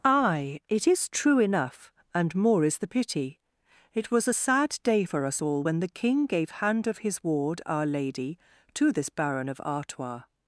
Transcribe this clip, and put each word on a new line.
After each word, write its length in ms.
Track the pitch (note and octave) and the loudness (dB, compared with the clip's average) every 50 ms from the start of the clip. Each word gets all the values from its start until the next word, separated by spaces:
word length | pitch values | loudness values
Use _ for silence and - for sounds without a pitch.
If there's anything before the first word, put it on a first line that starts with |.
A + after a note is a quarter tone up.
| - | 4
"Ay, 560 | C4+ C4+ C#4+ C4+ G#3 E3 D3 C#3 C3+ C#3+ D3+ _ | 4 4 4 4 2 2 0 -2 -6 -8 -12 _
it 200 | _ G#3+ A3 - | _ -2 2 4
is 200 | E4 F#4 - - - | 4 4 4 0 -4
true 280 | - - - D4 C#4+ | -4 0 2 4 4
enough, 560 | C4 A3 G3 G3 E3+ C3 - - - - - _ _ _ _ - | 6 4 4 2 0 0 -2 -6 -14 -20 -20 _ _ _ _ -2
and 200 | F3 E3+ E3 D#3+ | 0 0 0 0
more 300 | F3+ G#3 A#3 A3+ F3+ D3+ | 2 4 4 4 4 4
is 160 | D#3 - - | 2 0 -2
the 80 | - | -8
pity; 520 | F3 - B3+ A#3+ - - D#3 C3+ C3 D3+ _ _ _ _ _ _ _ _ _ _ _ _ | -4 -2 -2 -2 -2 -4 -4 -6 -6 -10 _ _ _ _ _ _ _ _ _ _ _ _
it 160 | A3+ A3 - | -6 -2 0
was 180 | A#3+ A#3 A3 | 0 0 2
a 60 | B3 | 2
sad 460 | A#3 - - - C4 C4+ D4 D4 - - | -2 0 0 2 2 2 2 0 -2 -2
day 220 | _ A#3+ A3 G#3+ | _ 2 2 2
for 240 | F#3+ - - D3 C#3 | 2 0 -2 -2 -2
us 160 | C3+ C#3 - | -2 -2 -2
all 220 | D#3 D3+ D3 C#3+ | -2 -2 -2 0
when 200 | C#3+ D#3+ D#3+ E3 | 0 0 0 0
the 80 | F#3 F3+ | -2 -4
king 380 | _ - - A#3+ C4 C#4+ D4 | _ -2 0 0 2 2 0
gave 240 | C4+ F#3+ E3+ D#3+ - | 0 0 -2 -2 -2
hand 380 | - - G#3 G#3 A3 A3+ G#3+ A3+ | -4 -2 -2 0 0 0 -2 -4
of 100 | G#3+ - | -6 -4
his 240 | - G#3+ F#3+ - | -4 -4 -4 -2
ward, 400 | - E3 D#3 D3 C#3 D3 E3+ - - | -2 -2 0 0 0 -2 -4 -6 -6
our 200 | - D#3+ D3+ D3+ | -4 -4 -2 -2
lady, 520 | D3 C#3+ C#3+ C#3 C3+ C3 - B2+ C3+ E3+ _ _ _ _ _ _ _ _ | -2 -2 -2 -4 -4 -4 -6 -8 -8 -8 _ _ _ _ _ _ _ _
to 180 | - C#4+ D4+ | 0 0 2
this 180 | A3+ D#3 C#3 - | 2 0 -4 -4
baron 380 | _ - D#3 D3 C#3 C3+ C3 C#3 | _ -4 -4 -2 -2 -4 -4 -6
of 120 | C3 - - | -8 -6 -6
Artois." 600 | - D3 D3 C#3+ - - - C3 B2 A#2+ A#2+ - _ _ _ _ | -6 -4 -4 -6 -10 -10 -10 -10 -10 -10 -12 -14 _ _ _ _